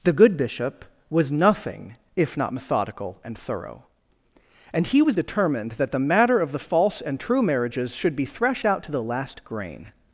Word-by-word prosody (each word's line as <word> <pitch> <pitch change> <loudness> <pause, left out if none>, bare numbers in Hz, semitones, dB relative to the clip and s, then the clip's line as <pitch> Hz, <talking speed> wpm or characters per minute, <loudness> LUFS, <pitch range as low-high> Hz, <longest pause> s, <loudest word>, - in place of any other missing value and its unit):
The 175 - +4
good 210 +3 +8
bishop 135 -7 -4 0.3
was 160 -3 +2
nothing 190 +8 +1 0.2
if - - 0
not - - -2
methodical 90 +1 -4
and 115 -1 -11
thorough; - - -9 0.9
and 165 +1 +1
he 275 - +4
was 300 -2 +3
determined 145 - -1
that 130 +4 -2
the 135 -1 0
matter 235 - +5
of 160 -5 -1
the 145 - -4
false 175 +7 +1
and 135 -2 -5
true 250 - +1
marriages 125 - -1
should 160 +4 0
be 140 - -1
threshed 240 - -1
out 195 -2 +2
to - - -12
the 140 - -2
last 120 +3 -6
grain. 100 -9 -10
145 Hz, 185 wpm, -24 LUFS, 125-200 Hz, 0.9 s, good